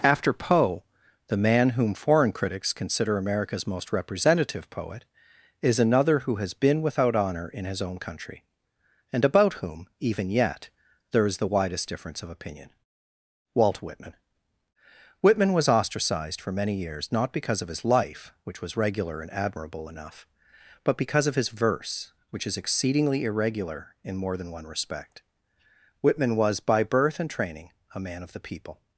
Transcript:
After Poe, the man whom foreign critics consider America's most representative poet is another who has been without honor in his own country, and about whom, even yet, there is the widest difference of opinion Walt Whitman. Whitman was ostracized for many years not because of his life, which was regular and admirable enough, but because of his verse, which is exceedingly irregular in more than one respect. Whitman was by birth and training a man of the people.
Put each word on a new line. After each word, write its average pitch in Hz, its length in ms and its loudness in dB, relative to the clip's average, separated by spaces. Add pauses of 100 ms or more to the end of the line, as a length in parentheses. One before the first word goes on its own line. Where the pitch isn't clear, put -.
After 139 300 4
Poe, 117 500 2 (440)
the 107 100 0
man 117 340 4
whom 113 220 0
foreign 147 380 4
critics 95 420 -4
consider 104 440 -2
America's 101 500 -2
most 92 260 -6
representative 107 760 0
poet 90 340 -10 (560)
is 120 160 4
another 131 420 4
who 120 180 -4
has 101 180 -6
been 147 260 2
without 135 340 2
honor 92 340 0
in 95 160 -8
his 95 180 -4
own 92 160 -6
country, - 440 -12 (720)
and 120 100 4
about 196 320 6
whom, 82 320 -10 (120)
even 107 320 0
yet, 107 380 0 (420)
there 107 160 4
is 95 100 -2
the - 80 0
widest 95 460 0
difference 80 340 -10
of 87 60 -12
opinion 78 420 -12 (840)
Walt 107 280 4
Whitman. - 340 -14 (1040)
Whitman 196 320 6
was 170 160 2
ostracized 95 720 0
for 98 140 -6
many 101 220 -2
years 80 360 -8
not 117 220 0
because 120 280 -2
of 90 60 -8
his 82 160 -10
life, 117 480 2 (140)
which - 160 -12
was 87 160 -6
regular 101 440 -2
and 80 100 -10
admirable 80 580 -6
enough, 78 360 -16 (600)
but 139 120 2
because 147 300 0
of 139 80 -2
his 127 140 0
verse, - 640 -2 (160)
which - 180 -8
is 98 80 -4
exceedingly 139 680 0
irregular 107 720 -4 (100)
in 98 100 -6
more 95 220 -2
than 90 120 -8
one 82 160 -12
respect. - 580 -10 (760)
Whitman 131 380 2
was 107 240 2
by 110 220 4
birth 135 360 0
and 165 100 -6
training 82 440 -8 (200)
a 98 60 -8
man 90 240 -8
of 87 80 -16
the - 80 -12
people. - 400 -12 (180)